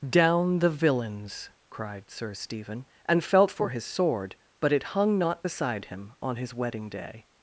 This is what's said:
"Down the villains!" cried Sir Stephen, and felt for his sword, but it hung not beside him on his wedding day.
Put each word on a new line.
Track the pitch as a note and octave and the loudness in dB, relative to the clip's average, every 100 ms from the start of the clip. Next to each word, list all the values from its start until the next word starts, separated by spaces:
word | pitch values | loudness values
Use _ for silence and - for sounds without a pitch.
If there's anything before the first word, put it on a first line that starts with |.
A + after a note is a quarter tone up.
| C3+ | 4
"Down | F3 E3 E3+ F3+ F3+ | 4 6 4 2 4
the | E3+ | 2
villains!" | D3 D#3+ B2+ A2+ G#2 G2+ - - _ _ | 4 2 4 -2 -8 -10 -12 -16 _ _
cried | - G#2+ G2+ G2 | -10 -10 -10 -14
Sir | - A2+ | -10 -8
Stephen, | G2+ - A2 G#2 A2 C3 _ | -8 -8 -8 -8 -10 -12 _
and | - E3+ | 0 0
felt | - F#3+ G3 | 6 6 6
for | - B2+ | 2 -2
his | A#2+ | -2
sword, | - - F3+ A2 G2 - _ _ | -6 0 2 2 -4 -10 _ _
but | D3 | 0
it | C3+ - | 2 0
hung | G3 G#3+ G3+ | 0 2 2
not | E3+ E3+ | 0 -2
beside | F3 - C3+ G#2+ - | -6 -4 -4 -4 -6
him | G2 G2+ - | -12 -12 -8
on | C3 A#2+ | -6 -4
his | B2 | -6
wedding | A#2+ A#2+ A2+ G#2+ | -4 -4 -4 -8
day. | G#2+ G#2 A#2 _ _ | -10 -10 -14 _ _